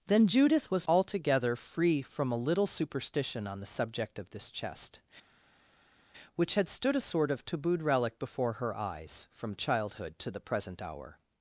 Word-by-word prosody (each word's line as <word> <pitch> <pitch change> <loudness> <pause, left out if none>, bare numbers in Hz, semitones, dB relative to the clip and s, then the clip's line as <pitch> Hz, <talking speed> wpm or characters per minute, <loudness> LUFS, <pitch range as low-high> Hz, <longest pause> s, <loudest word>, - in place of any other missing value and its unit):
Then 215 +2 +8
Judith 280 - +5
was 185 -2 0
altogether 150 -9 +3
free 165 +2 +1
from 135 -1 -3
a 120 - 0
little 170 +11 +2
superstition 135 - -3
on 100 0 -8
the 100 - -10
subject 110 +1 -4
of 95 -3 -10
this - - -10
chest, - - -8 1.4
which 170 0 +2
had 200 -4 +2
stood 275 +2 +1
a 275 - +2
sort 155 -8 +1
of 135 - -3
tabooed 170 0 -1
relic 125 -6 +2
before 125 -3 -2
her 115 -1 -3
eyes 80 -8 -8
from 105 -4 -8
childhood 105 0 -2
to - - -5
the - - -8
present 90 -2 -5
hour. 80 -5 -11
135 Hz, 170 wpm, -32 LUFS, 115-175 Hz, 1.4 s, Then